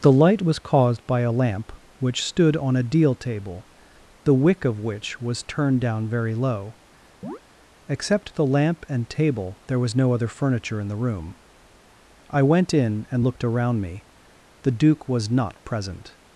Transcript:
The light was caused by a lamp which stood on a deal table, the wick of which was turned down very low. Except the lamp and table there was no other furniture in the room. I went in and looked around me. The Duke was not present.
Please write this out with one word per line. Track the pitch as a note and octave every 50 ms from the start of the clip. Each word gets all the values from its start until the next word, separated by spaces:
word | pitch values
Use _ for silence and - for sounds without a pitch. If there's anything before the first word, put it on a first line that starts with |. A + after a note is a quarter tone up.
The | - D3
light | C3 C3 D#3 F3 G#3+ G3+
was | F#3 D#3+ D#3
caused | - - - - C#3 B2+ A#2+ A#2+ - _
by | - B2+ B2
a | A#2+ A#2+
lamp | A2+ B2 C3 A#2+ G2 F#2+ A2 - - - - - _ _
which | C3 B2+ B2+ - -
stood | - - - E3+ D#3 D3
on | D#3+ C#3+ C3 B2+
a | B2+
deal | B2 A#2 D3+ E3 D#3 C#3+ B2
table, | - - B2+ A2+ G#2 G2 G2+ E2+ F2+ - - - - - - - - - - - - -
the | D3 C#3
wick | C3 C#3 F3 F#3+ - -
of | C3 A2 G#2
which | G#2+ A2+ G2+ G#2 - - - -
was | B2 A#2+ A#2+ - -
turned | - - - C#3+ C#3 C3 B2
down | B2+ A#2+ A2 A2 A2
very | G#2+ A#2 A#2+ A2+ A2+ A2
low. | A2+ C3 C3+ A#2 G2+ G2 A2 - - _ _ _ - - - - - - A#3+ F4+ - _ _ _ _ - _ _ _ -
Except | - C#3+ - - - G3+ G#3 - - -
the | - D#3
lamp | C3 C3+ C#3+ D3 D#3+ E3+ - - -
and | C#3+ A#2+ A#2
table | - - - D#3 D#3 C3 G#2+ F#2+ F2+ F#2 - -
there | - C3 B2
was | B2 A#2 G#2+
no | C3 C3 B2+
other | B2 A#2 A#2
furniture | A2 - - C#3+ C3+ B2+ A2 - - A2 G#2+
in | G2+ G2+
the | G#2
room. | G#2 B2 B2 A2 F2+ D#2 F2 G#2 - - - _ - - _ - - _ _ _ _ _ _ - _ _ -
I | - C#3+
went | C#3 C#3 D#3+ F3+ F3+ - -
in | D3+ B2 A2+ G#2 G#2+ A#2 -
and | C3 B2
looked | A#2+ B2+ B2 - -
around | A#2 A2+ B2 A#2+ B2 A#2+ A2
me. | G2 E2+ F2 G#2 _ _ _ _ _ - _ - _ _ _ _
The | - C3+
Duke | A#2+ A2 D3+ D#3 D3+ D3+ -
was | - B2+ A#2+ G#2+ G#2
not | A#2 C3 A#2+ F#2 - - _
present. | - A#2+ G#2+ F#2+ G2 F2+ F2 - - - _ _ _ _